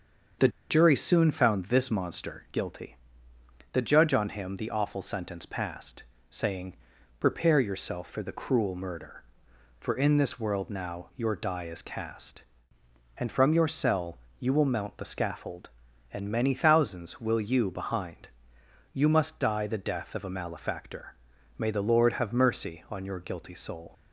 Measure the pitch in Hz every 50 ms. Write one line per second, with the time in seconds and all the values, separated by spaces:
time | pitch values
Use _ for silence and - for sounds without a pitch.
0 | _ _ _ _ _ _ - _ 131 120 - _ _ _ - 156 170 170 143 -
1 | - - 180 170 165 160 156 - 131 117 104 98 92 101 123 131 127 - 110 98
2 | 90 87 85 - - 82 - - - _ - 117 98 90 - - - - - -
3 | - - - - - - - - - - - _ - _ - 131 113 - 147 151
4 | 165 151 147 113 104 98 - 107 95 92 98 95 107 107 113 107 104 - - 98
5 | 92 - - 95 85 - 90 85 - - - - 107 90 - - - - - -
6 | - - _ _ _ _ - - - 104 98 90 90 92 - - - _ _ _
7 | - _ _ _ - 139 - - - 170 156 147 123 101 98 - - - 98 87
8 | 87 - - 110 98 95 - - - - 135 120 107 95 90 90 95 92 87 82
9 | - - - - - - _ - _ - - - - _ _ _ - - 113 120
10 | 139 147 147 147 143 - - - 113 107 101 98 92 - 104 95 90 90 87 87
11 | 92 - _ - 113 113 104 87 - 98 90 90 87 82 82 - - - - -
12 | 85 71 - - - - - - - _ _ _ _ _ _ _ _ _ _ _
13 | _ _ _ - 127 113 - - 131 147 160 165 165 147 - - - 123 104 92
14 | 87 85 82 - - - - _ 123 123 135 151 147 139 123 110 101 - - -
15 | 98 - - - 120 101 95 - - 101 87 90 - - - - - - _ -
16 | _ - - 104 98 101 107 117 123 139 131 - - 160 156 160 143 107 98 87
17 | 87 - - - 113 110 113 113 107 104 127 127 110 95 87 - - - 123 107
18 | 92 85 87 - - - - - - - - - - _ - - _ _ _ 135
19 | 143 156 156 160 147 - - _ 135 113 107 107 107 104 110 101 - - 92 85
20 | - - - 98 - 92 92 92 87 85 82 80 - - 87 85 - - - -
21 | - - - _ - _ - _ _ _ _ - 110 110 104 104 101 110 117 117
22 | 117 120 - - 123 101 113 123 131 127 113 - - 92 82 - - - 107 95
23 | 95 98 95 90 87 - 98 85 - - 87 - - - 90 82 82 - - _
24 | _ _